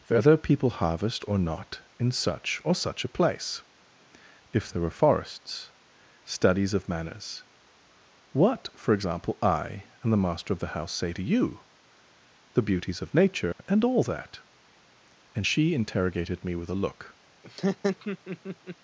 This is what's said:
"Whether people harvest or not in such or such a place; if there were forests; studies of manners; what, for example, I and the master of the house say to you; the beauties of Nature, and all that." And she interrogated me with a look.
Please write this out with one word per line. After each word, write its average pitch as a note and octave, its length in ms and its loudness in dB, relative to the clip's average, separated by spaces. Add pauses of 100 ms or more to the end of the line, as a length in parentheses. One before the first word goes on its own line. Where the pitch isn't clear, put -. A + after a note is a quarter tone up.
"Whether A#2 280 6
people C#3+ 340 2
harvest F#2 580 0
or G#2 100 2
not E2 440 -2 (180)
in A#2+ 120 2
such - 520 -2
or E3+ 120 2
such - 300 -4
a - 80 -6
place; - 480 0 (880)
if - 200 -2
there F2 100 -4
were E2+ 160 -2
forests; - 760 0 (500)
studies G2 500 2
of F#2+ 160 -2
manners; E2 540 -8 (880)
what, E3 440 2
for - 200 2
example, G2 480 -4
I G2 400 0 (180)
and A#2 100 0
the G2+ 120 4
master F2 300 -2
of F2+ 60 -2
the - 140 -6
house E2 180 -6
say F2 220 -4
to F#2 100 -6
you; E3 380 0 (920)
the A#2+ 100 2
beauties F#2 400 -2
of D#2 100 -8
Nature, D#3+ 540 2
and G#3+ 160 4
all A#3+ 180 2
that." - 380 -4 (960)
And G2+ 100 -2
she D#3 320 2
interrogated F#2 720 0
me F2 100 -2
with E2+ 140 -6
a F#2+ 100 -2
look. - 380 -6 (1700)